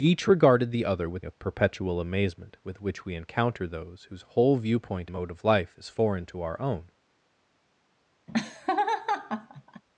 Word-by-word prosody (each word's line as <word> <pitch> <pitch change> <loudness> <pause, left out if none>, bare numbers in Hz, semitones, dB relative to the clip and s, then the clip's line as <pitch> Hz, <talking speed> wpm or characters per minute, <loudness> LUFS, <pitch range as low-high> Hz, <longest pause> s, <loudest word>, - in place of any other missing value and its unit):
Each 165 +4 +4
regarded 125 -10 +7
the 120 -1 0
other 95 -5 -1
with 90 +2 -8
of - - -13
perpetual 90 -2 0
amazement 90 +1 -3
with 95 0 -12
which 100 -2 -6
we 90 -3 -7
encounter 105 +4 -1
those 85 +2 -12
whose 95 -2 -16
whole 130 +6 +4
viewpoint 110 -6 -2
mode 90 -1 -6
of 90 +4 -11
life 105 -6 +3
is - - -13
foreign 100 -6 0
to 90 -1 -10
our 80 +4 -5
own. 110 - -4
95 Hz, 145 wpm, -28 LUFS, 90-115 Hz, -, regarded